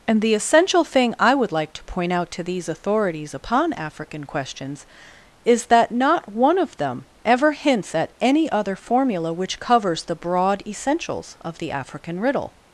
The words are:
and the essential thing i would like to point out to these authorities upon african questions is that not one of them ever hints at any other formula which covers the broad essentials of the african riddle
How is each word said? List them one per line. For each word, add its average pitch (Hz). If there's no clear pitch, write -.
and 220
the 220
essential 320
thing 254
i 233
would 254
like 156
to -
point 175
out 175
to 180
these 180
authorities 165
upon 269
african 151
questions 139
is 233
that 233
not 254
one 262
of 349
them 131
ever 254
hints 254
at 160
any 285
other 196
formula 202
which 185
covers 208
the 170
broad 185
essentials 214
of 165
the 160
african 160
riddle 226